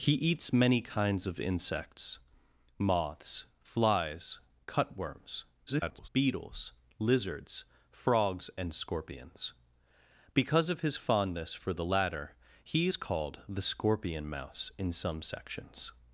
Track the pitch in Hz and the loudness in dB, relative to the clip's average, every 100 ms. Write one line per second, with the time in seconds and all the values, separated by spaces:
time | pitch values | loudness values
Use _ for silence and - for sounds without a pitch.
0 | - 147 165 170 - 123 123 123 - - | 2 2 2 0 2 4 6 4 2 0
1 | 104 98 92 82 67 90 - 78 - - | 2 2 -2 -2 0 0 -2 -4 -6 -6
2 | - - _ - _ _ _ _ 101 87 | -6 -6 _ -20 _ _ _ _ 2 2
3 | 78 73 - - - _ - - 113 98 | 0 -6 -8 -8 -8 _ -6 2 4 4
4 | 80 82 - - _ _ - - - - | 0 -6 -8 -10 _ _ -2 0 0 -2
5 | 82 65 - - - _ - 143 160 - | -6 -6 -8 -8 -10 _ -4 -2 -2 -8
6 | - 131 135 95 - - - - _ - | -4 0 2 0 -6 -10 -10 -12 _ -2
7 | 110 127 98 73 73 - - _ _ - | 4 4 2 -6 -6 -10 -10 _ _ 0
8 | - 117 101 92 - - 90 - - 82 | 4 6 4 0 -6 -4 -4 -4 -4 -4
9 | - 67 64 - - - _ _ _ _ | -4 -12 -14 -10 -10 -10 _ _ _ _
10 | _ _ - - 131 156 160 165 156 - | _ _ 0 0 4 4 4 0 0 0
11 | - 110 98 85 82 - - 85 85 95 | 2 4 4 -2 -6 -4 -4 -2 2 2
12 | 92 78 71 _ - - - 160 175 185 | 2 -2 -10 _ -20 -20 -2 0 2 0
13 | - 85 73 - - 98 - - 107 107 | -2 -2 -2 -6 -8 -4 -4 0 0 2
14 | 92 78 76 71 64 - - - 92 85 | -2 -4 -4 -6 -6 -6 -6 -4 -2 0
15 | 90 80 - - - - - - - - | -2 -4 -6 -10 -10 -12 -12 -12 -12 -12
16 | - | -20